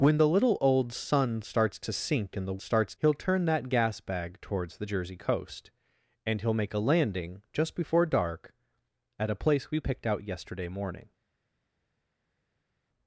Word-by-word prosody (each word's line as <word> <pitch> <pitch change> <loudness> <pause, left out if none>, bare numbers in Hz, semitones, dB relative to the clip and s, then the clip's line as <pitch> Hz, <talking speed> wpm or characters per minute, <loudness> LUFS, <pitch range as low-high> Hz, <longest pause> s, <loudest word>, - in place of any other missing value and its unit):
When 150 +2 +7
the 155 0 +7
little 200 +8 +4
old 130 -3 +4
sun 120 -5 +1
starts 110 -1 +1
to - - -6
sink 100 -3 -1
in 95 -2 -3
the 95 0 -4
starts 110 -1 +1
he'll 150 -1 +5
turn 185 +3 0
that 155 -5 +1
gas 115 -3 +2
bag 90 0 -6
towards 90 -4 -4
the 105 - -6
Jersey 95 -3 -4
coast - - -4 0.6
and 110 -1 +1
he'll 115 -1 +2
make 105 -1 -2
a - - +1
landing 105 - +1
just 160 +1 0
before 170 0 +3
dark 85 - -1 0.6
at 110 0 -1
a 105 - -4
place 145 -2 +2
we 155 0 0
picked 135 -5 -4
out 105 -2 -1
yesterday 90 0 -6
morning. 95 0 -7
110 Hz, 165 wpm, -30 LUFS, 95-145 Hz, 0.6 s, When